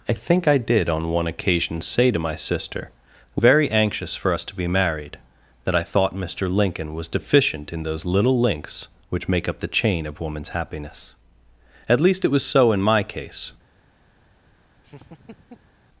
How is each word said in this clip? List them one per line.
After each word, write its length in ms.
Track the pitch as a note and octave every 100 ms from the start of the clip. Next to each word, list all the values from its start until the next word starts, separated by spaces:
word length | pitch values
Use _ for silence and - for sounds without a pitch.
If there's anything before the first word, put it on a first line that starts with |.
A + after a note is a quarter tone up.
| -
I 40 |
think 340 | A2+ - F3+ F3
I 100 | C#3+
did 320 | A2+ A#2 E2+
on 220 | D#2+ E2
one 160 | E2+ E2+
occasion 520 | E2 - F2 - E2
say 300 | - - B2+
to 80 | F#2+
my 160 | D#2+
sister, 540 | D#2+ - E2+ - - - _ _ - _
who 60 |
very 360 | - A#2 D3+ D3+
anxious 420 | A2 G#2+ - E2+
for 200 | - F#2+
us 120 | E2+
to 100 | -
be 120 | F#2+ F2
married, 520 | F#2 F#2 D#2 D2 - _ _ _ _
that 100 | -
I 80 | F2
thought 320 | E2+ G2 F#2+
Mister 340 | G2 F2+ - F#2+
Lincoln 460 | F#2+ G2 E2 D#2
was 120 | D#2+ D#2+
deficient 640 | F#2+ - D3 - D2+ D2+
in 120 | E2
those 220 | D#2+ D#2
little 340 | F2 F#2+ A#2 B2+
links 480 | A#2 D2+ D#2+ - - _ _
which 180 | F2+ -
make 180 | F2+ E2+
up 120 | -
the 80 | F#2+
chain 400 | - A2+ F2 D2+
of 120 | D2+
woman's 300 | D#2+ D2+ D2
happiness, 680 | F2 D#2+ D#2 D2 - - - _ _ _ _ _ - -
at 140 | B2
least, 240 | F3 F3+
it 60 | D#3
was 140 | C#3
so 260 | - C#3 A#2+
in 100 | G2+
my 220 | G2+ A2
case. 500 | G2+ D#2 C#2 - - - _ _ _ _ _ _ _ _ _ _ _ _ _ C#3+ - E3 - G#3 _ A#3+ _ _ _ _